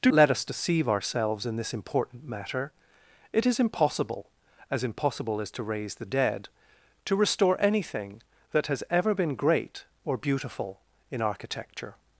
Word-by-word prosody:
Do 255 - +8
let 150 -2 +9
us - - +1
deceive 165 -3 0
ourselves 110 0 0
in 115 -2 -2
this 115 +1 -4
important 120 - -3
matter; 130 +8 -4 0.6
it 225 +3 +4
is 245 -1 +3
impossible, 175 -11 +1 0.4
as - - -1
impossible 115 -3 -1
as 105 - -5
to 120 - -6
raise 105 -1 -4
the - - -9
dead, 135 +6 0 0.6
to 195 - +2
restore 195 -2 +4
anything 155 - 0 0.3
that 155 - +2
has 140 -2 -1
ever 180 +5 +4
been 170 -7 0
great - - +1 0.2
or - - 0
beautiful 135 -8 -3 0.3
in - - -4
architecture. - - -5
135 Hz, 150 wpm, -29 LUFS, 110-175 Hz, 0.6 s, let